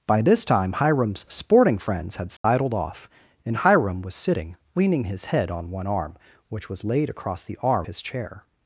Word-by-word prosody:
By 110 +1 +3
this 225 - +6
time 95 - +1
Hiram's 130 -8 +1
sporting 220 - +5
friends 85 -1 -5
had 90 0 -8
sidled 125 +3 +1
off, 110 - -6 0.4
and 115 0 -3
Hiram 95 -4 +4
was 95 0 -7
sitting 85 +3 +1 0.2
leaning 180 -7 +2
his 95 -3 -5
head - - -1
on 85 0 -8
one 95 0 -8
arm, 100 -6 -4 0.3
which 110 -2 -10
was 95 +1 -9
laid 140 +7 0
across - - -6
the - - -12
arm - - +1
his - - -7
chair. - - -9
105 Hz, 185 wpm, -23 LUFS, 95-130 Hz, 0.4 s, this